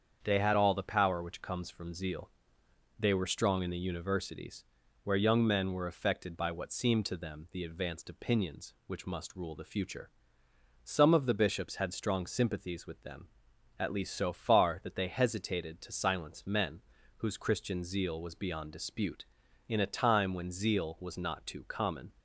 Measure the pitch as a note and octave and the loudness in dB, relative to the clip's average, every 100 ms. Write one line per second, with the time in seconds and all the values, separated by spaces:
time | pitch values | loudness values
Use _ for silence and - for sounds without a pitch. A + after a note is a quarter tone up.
0 | _ _ - G2+ G#2 G#2 G2+ F#2+ - G#2+ | _ _ 0 2 4 6 4 2 0 2
1 | G2 F2 F2 - - F2+ F2 - E2+ E2+ | 4 2 -6 -10 -6 -6 -6 -8 -10 -4
2 | F#2 E2+ - _ _ _ _ _ _ - | -4 -4 -10 _ _ _ _ _ _ 0
3 | G#2+ F#2+ F#2 - G#2+ F#2 F2+ F2 F#2 F2 | 2 2 0 2 2 2 0 -2 -2 -4
4 | E2+ G2 - - E2 - _ _ _ _ | -2 -2 -2 -10 -12 -14 _ _ _ _
5 | - G2 G#2+ A#2 A2+ G2+ F#2+ F#2 F2 - | 0 4 6 6 4 2 0 -2 -4 -2
6 | G#2 F#2 F2 E2+ E2+ E2+ - - B2 A2+ | -2 -2 -6 -4 -4 -4 -8 0 2 2
7 | G2+ F2 D#2+ D2+ D#2+ F#2 E2+ E2 F2 E2 | 2 -4 -6 -10 -10 -8 -8 -4 -4 -4
8 | - E2+ - A#2 F2 C#2+ - _ - F#2 | -12 -10 0 2 2 -6 -16 _ -8 -8
9 | - E2+ - F#2 E2+ D#2+ D#2 G#2+ F2+ - | -4 -6 -8 -8 -8 -8 -6 -4 -4 -6
10 | - _ _ _ _ _ _ _ - - | -14 _ _ _ _ _ _ _ -4 6
11 | D3+ E3 B2+ G#2 G#2 - F2 - F#2+ - | 8 8 4 4 4 2 -6 -4 -4 -2
12 | G#2+ F#2+ F2 - A#2+ G2 F#2 E2+ - D#2 | 0 0 0 2 2 2 -4 -8 -8 -12
13 | - C#2+ F2+ _ _ _ _ - F2+ G2+ | -12 -14 -16 _ _ _ _ -4 -2 -2
14 | F#2 - F#2 F2 - A2 F2 E2+ F2+ - | -4 -2 -2 -2 6 6 6 2 -6 -4
15 | F#2 A#2+ B2 G#2+ - F2 E2 E2+ - - | -4 2 2 2 -2 -4 -4 -12 -12 -2
16 | G2 F#2 D2+ - - G#2 E2 D#2+ _ - | 0 0 -4 -10 -2 0 0 -4 _ -20
17 | - _ A2 - - G#2 - F2+ F2 G2 | -20 _ -6 -2 -2 -2 -2 -4 -2 -2
18 | F2+ D#2+ E2+ - F#2 D#2+ D2+ D2 - - | -2 -4 -8 -6 -4 -4 -8 -10 -10 -4
19 | F#2+ - - _ _ _ - A2 G2 - | -4 -4 -18 _ _ _ -4 0 0 2
20 | B2 G#2+ F#2+ F#2 F2+ F2+ G#2+ G#2 D#2+ D#2+ | 4 4 4 -2 -4 -2 0 0 -2 -6
21 | F2+ F2+ F2 D2+ - D2+ - - G#2 D2 | -8 -4 -6 -6 -10 -12 -12 -2 -2 -2
22 | D#2 _ | -12 _